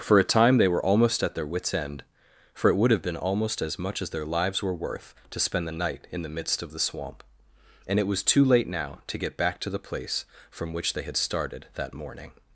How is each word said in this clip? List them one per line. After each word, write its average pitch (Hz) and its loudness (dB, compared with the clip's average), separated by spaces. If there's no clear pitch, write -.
For 104 6
a 95 4
time 120 6
they 104 6
were 87 2
almost 110 4
at 90 -2
their 80 -2
wits' 85 -4
end, 73 -4
for 104 4
it 87 4
would 107 4
have 101 4
been 85 -4
almost 104 -2
as 80 -4
much 92 -4
as 92 -6
their 78 -4
lives 85 -2
were 95 0
worth 80 -6
to - -8
spend 87 -2
the 80 -6
night 80 -4
in 90 -6
the 76 -8
midst - -4
of 78 -12
the 78 -10
swamp, 71 -6
and 101 2
it 98 0
was 101 -2
too - 4
late 127 6
now 78 -6
to - -8
get 82 -6
back 87 0
to - -6
the 95 -4
place - -6
from 82 -6
which 85 -4
they 76 -6
had 73 -6
started 73 -4
that 67 -6
morning. 76 -12